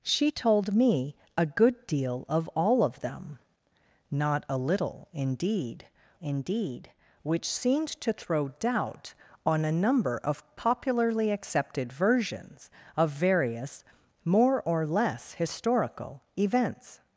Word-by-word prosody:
She 295 0 +3
told 210 -6 +2
me 155 - +3 0.2
a 170 - +4
good 235 - +3
deal 130 -5 -2
of 160 +2 0
all 220 +8 +3
of - - -1
them, 155 -7 -8 0.7
not 145 0 0
a 135 - -1
little, 175 +9 -2
indeed 140 - -3 0.3
indeed, 145 - -4 0.3
which 165 +3 -1
seemed 280 +5 +1
to 225 -5 -2
throw 155 -9 -2
doubt 240 +2 -2 0.3
on 155 0 +2
a 155 - 0
number 195 - +2
of 150 0 -2
popularly 235 -3 +1
accepted 145 -10 -2
versions 205 - 0 0.3
of 160 -1 +3
various 140 -6 0 0.4
more 235 +9 +5
or 165 -1 0
less 210 +9 -1
historical 170 - -2 0.2
events. 205 +5 0
175 Hz, 120 wpm, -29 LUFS, 145-230 Hz, 0.7 s, more